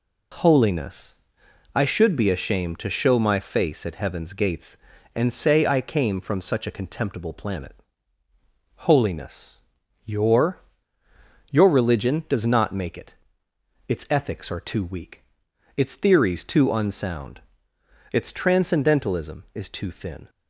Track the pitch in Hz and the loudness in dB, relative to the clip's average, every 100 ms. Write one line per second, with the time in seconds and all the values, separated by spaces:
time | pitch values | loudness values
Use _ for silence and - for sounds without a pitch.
0 | _ _ _ - 175 151 110 85 69 - | _ _ _ 2 4 6 4 0 -6 -14
1 | - _ _ _ _ _ _ - 143 - | -20 _ _ _ _ _ _ -2 -2 2
2 | 220 143 101 90 - 98 87 82 101 - | 2 4 0 0 -2 -2 -2 -6 -6 0
3 | 127 123 107 98 - 117 87 - 85 - | 2 4 2 0 -2 -2 -2 -4 -10 -6
4 | 101 87 82 95 101 82 - - _ - | -6 -4 -8 -2 -2 -2 -12 -20 _ -20
5 | _ - 120 - 160 156 156 135 - 156 | _ -4 -2 0 2 2 2 0 -2 -2
6 | 120 95 - 98 - 113 - - 95 - | 0 -2 -4 -6 -4 -6 -6 -8 -12 -6
7 | 107 92 82 - 104 90 67 - _ _ | -6 -6 -10 -8 -8 -8 -10 -18 _ _
8 | _ _ _ _ _ _ _ _ - 147 | _ _ _ _ _ _ _ _ 2 4
9 | 107 80 - - - - _ _ _ _ | 4 -2 -10 -16 -20 -20 _ _ _ _
10 | - 104 110 113 160 - _ _ _ _ | -8 -2 2 4 2 -2 _ _ _ _
11 | _ - - _ _ 135 190 139 120 117 | _ -20 -20 _ _ 6 6 6 4 2
12 | 117 151 - 127 113 120 107 98 90 - | 2 -2 -2 -2 2 2 2 -2 -6 -8
13 | - _ _ _ _ _ _ _ - 113 | -18 _ _ _ _ _ _ _ -6 -6
14 | - 143 - - - 87 - 113 90 92 | 0 -2 -2 -10 -8 -10 -4 -4 -4 -8
15 | 80 - _ _ _ _ _ - 135 - | -12 -20 _ _ _ _ _ -4 -4 0
16 | 202 180 104 85 - 156 131 110 104 - | 4 4 4 0 -2 2 2 0 -2 -4
17 | 95 80 64 - _ _ _ _ _ _ | -6 -6 -10 -18 _ _ _ _ _ _
18 | _ 117 - - 180 185 180 165 139 147 | _ -4 -4 -4 2 2 2 0 2 2
19 | 120 87 73 76 - 110 98 - 95 - | 0 -4 -6 -14 -12 -12 -10 -8 -8 -8
20 | 92 76 - _ | -12 -12 -16 _